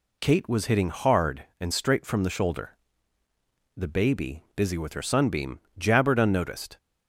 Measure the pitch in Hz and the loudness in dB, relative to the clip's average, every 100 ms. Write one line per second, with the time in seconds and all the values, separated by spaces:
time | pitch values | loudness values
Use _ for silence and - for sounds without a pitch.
0 | _ _ - 180 - 113 - 107 90 - | _ _ 0 0 2 -2 2 2 2 0
1 | 135 110 80 65 - _ 87 - - 135 | 2 2 2 -4 -16 _ -6 -2 0 -2
2 | - 110 92 - 92 65 52 _ _ _ | 0 -2 -2 0 -2 -2 -10 _ _ _
3 | _ _ _ _ _ _ _ - 90 90 | _ _ _ _ _ _ _ -10 -4 0
4 | 117 139 65 73 _ - 101 87 78 71 | 0 0 -4 -8 _ -4 -2 -2 -6 -8
5 | - 127 135 82 67 65 _ - 107 117 | 0 2 2 0 -6 -12 _ -4 2 4
6 | 135 120 110 95 85 - - - _ _ | 4 4 4 2 -2 -8 -14 -18 _ _